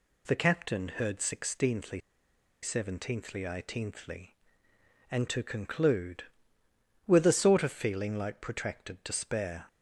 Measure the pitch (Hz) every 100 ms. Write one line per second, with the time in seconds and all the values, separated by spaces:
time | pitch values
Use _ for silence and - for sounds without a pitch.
0 | _ _ - 127 170 175 - 104 92 -
1 | 110 101 - - - - 131 110 - 92
2 | _ _ _ _ _ _ - 120 98 90
3 | - 117 - 101 92 90 - 120 107 -
4 | - 85 92 _ _ _ _ _ _ _
5 | _ 127 120 127 - 110 98 - 160 107
6 | 87 90 - _ _ _ _ _ _ _
7 | - 170 170 - 196 190 143 - 113 98
8 | 104 104 101 - - 113 - - - 92
9 | - - - 110 95 85 - _